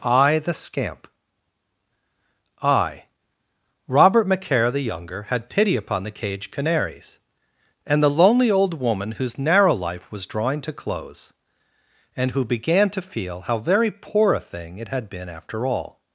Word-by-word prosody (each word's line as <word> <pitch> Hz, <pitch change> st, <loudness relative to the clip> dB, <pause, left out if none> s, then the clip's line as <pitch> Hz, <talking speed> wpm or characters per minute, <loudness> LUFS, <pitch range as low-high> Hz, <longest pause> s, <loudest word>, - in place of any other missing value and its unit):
I, 135 Hz, +5 st, +5 dB
the 170 Hz, +3 st, -3 dB
scamp -, -, -5 dB, 1.5 s
I, -, -, +1 dB, 0.8 s
Robert 190 Hz, -, +6 dB
Macaire 140 Hz, -11 st, +1 dB
the 140 Hz, +2 st, -2 dB
younger 90 Hz, -5 st, -7 dB
had 120 Hz, +2 st, -4 dB
pity 205 Hz, -2 st, +2 dB
upon 105 Hz, -3 st, -3 dB
the 105 Hz, -, -7 dB
caged 100 Hz, -2 st, -7 dB
canaries, 155 Hz, +3 st, -3 dB, 0.7 s
and 150 Hz, +1 st, +2 dB
the 145 Hz, -, +6 dB
lonely 205 Hz, -, +5 dB
old 195 Hz, -5 st, +2 dB
woman 110 Hz, -4 st, -2 dB
whose 125 Hz, 0 st, -5 dB
narrow 175 Hz, +6 st, +5 dB
life 90 Hz, -5 st, -6 dB
was 100 Hz, -3 st, -6 dB
drawing 125 Hz, +10 st, -3 dB
to 155 Hz, +2 st, -7 dB
close, -, -, -9 dB, 0.8 s
and 130 Hz, 0 st, -1 dB
who 135 Hz, -1 st, -1 dB
began 165 Hz, -, +2 dB
to 195 Hz, -, -4 dB
feel 90 Hz, -, -7 dB
how 115 Hz, +4 st, -2 dB
very 205 Hz, -, +2 dB
poor 210 Hz, 0 st, +1 dB
a -, -, -1 dB
thing 85 Hz, +1 st, -12 dB
it 115 Hz, -, -10 dB
had 130 Hz, -6 st, -5 dB
been 90 Hz, -2 st, -10 dB
after 90 Hz, +8 st, -7 dB
all. 130 Hz, -, -4 dB
130 Hz, 150 wpm, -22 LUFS, 105-175 Hz, 1.5 s, Robert